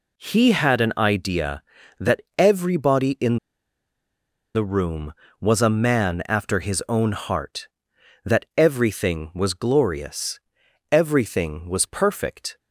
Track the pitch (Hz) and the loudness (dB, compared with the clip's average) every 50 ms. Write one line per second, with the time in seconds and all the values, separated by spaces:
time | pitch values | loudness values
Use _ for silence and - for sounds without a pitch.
0 | _ _ _ _ - - - 226 247 254 202 139 151 143 127 113 117 113 - - | _ _ _ _ -12 -2 2 4 4 4 4 4 2 2 2 2 0 -2 0 0
1 | 107 104 104 98 - 98 90 85 76 71 71 73 _ _ _ - - - _ _ | 0 2 0 0 -2 -2 -2 -2 -2 -4 -6 -10 _ _ _ -20 -20 -20 _ _
2 | 95 - 123 - _ _ _ - 180 202 208 185 175 180 180 160 123 143 135 135 | 0 0 0 0 _ _ _ 2 4 4 4 2 -2 -2 -4 0 2 2 2 2
3 | 131 135 143 _ 131 117 120 113 _ _ _ _ _ _ _ _ _ _ _ _ | 0 -2 -2 _ 0 0 0 -2 _ _ _ _ _ _ _ _ _ _ _ _
4 | _ _ _ _ _ _ _ _ _ _ _ 113 107 95 98 98 90 85 80 78 | _ _ _ _ _ _ _ _ _ _ _ -4 -2 0 0 0 0 0 -4 -6
5 | 76 76 - _ - _ _ _ 90 104 113 101 117 110 110 110 117 120 120 117 | -8 -10 -12 _ -20 _ _ _ 0 0 2 2 2 0 2 2 0 0 2 0
6 | 104 92 85 87 - - 107 104 - - 107 92 - 101 98 - - - 117 113 | 0 -2 -2 -4 -4 -4 -4 -4 -2 -2 -4 -2 -2 -4 -6 -6 -4 -2 -2 0
7 | 113 110 104 - - - 98 80 71 - _ - - _ _ _ _ _ _ _ | 0 0 -2 -6 -6 -4 -4 -6 -6 -8 _ -16 -16 _ _ _ _ _ _ _
8 | _ _ _ _ _ - 117 107 - _ _ - 160 165 139 123 120 110 95 - | _ _ _ _ _ 0 0 0 0 _ _ 4 4 4 4 2 0 0 0 -2
9 | - 92 85 80 80 80 - 87 95 98 90 _ - 117 135 147 135 95 80 73 | -2 -2 -2 -2 -8 -10 -4 -4 -2 -2 -2 _ -2 2 2 2 2 2 -2 -6
10 | 71 67 - - - - - - _ _ _ _ _ _ _ _ _ _ 147 156 | -8 -10 -10 -8 -8 -10 -10 -12 _ _ _ _ _ _ _ _ _ _ 2 2
11 | 170 151 151 143 113 - - 98 87 78 76 78 85 90 90 92 - _ - - | 4 4 2 2 0 2 -2 -2 -2 -2 -6 -10 -8 -6 -2 -2 -2 _ -2 0
12 | 196 208 - - - - _ - - - - _ _ _ | 0 0 0 -2 -8 -8 _ -10 -14 -14 -14 _ _ _